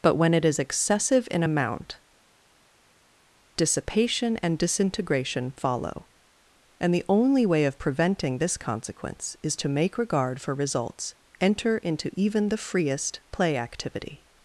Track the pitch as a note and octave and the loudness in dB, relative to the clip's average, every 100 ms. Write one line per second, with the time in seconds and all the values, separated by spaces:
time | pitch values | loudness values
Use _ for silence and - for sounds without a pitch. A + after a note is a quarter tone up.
0 | E3+ D3+ E3 E3 D#3+ D3+ C3+ - - G#3 | 4 6 4 6 4 2 -2 -2 0 0
1 | - C4 A#3 E3+ E3 D3+ A#2+ - - - | 4 2 2 0 0 0 -2 -4 -10 -18
2 | _ _ _ _ _ _ _ _ _ _ | _ _ _ _ _ _ _ _ _ _
3 | _ _ _ _ _ - D#3+ - - G#3+ | _ _ _ _ _ -2 0 0 0 0
4 | A#3 - A#3 A3 E3+ E3 F3 - G3 - | 0 0 -2 0 0 0 0 2 0 0
5 | F3+ C#3 C3 C3 B2 - C3+ B2 - - | -2 -2 0 -4 -6 -4 -2 -2 -4 -10
6 | - _ _ _ _ _ _ _ F3 F3 | -16 _ _ _ _ _ _ _ 2 2
7 | - G3+ C4 C#4 A3 D#3+ C#3+ - D#3+ C#3 | 4 4 6 4 4 4 2 0 -2 2
8 | E3+ G3 D3 B2+ E3+ - - A2 - - | 0 2 -2 0 -2 -2 -4 -6 -6 -10
9 | - - - - D#3 - C#3+ C#3 F3 - | -10 -8 -12 -6 -6 -4 -2 0 0 0
10 | A#3 D3+ B2+ C3 - C#3 C#3+ C3 A#2+ - | -2 0 0 -4 -6 -4 -2 -2 -4 -8
11 | - - _ - F#3+ G#3 A3+ A3 F3 D#3 | -14 -14 _ 0 2 2 0 -2 -2 -4
12 | - - G3+ G#3+ G#3 G#3+ - F#3 D3+ C#3 | -4 -2 0 2 0 -2 -2 0 0 -2
13 | - - _ - F3 C3 A#2 - - - | -6 -8 _ -2 0 0 -4 -8 -10 -8
14 | - D3 _ _ | -12 -16 _ _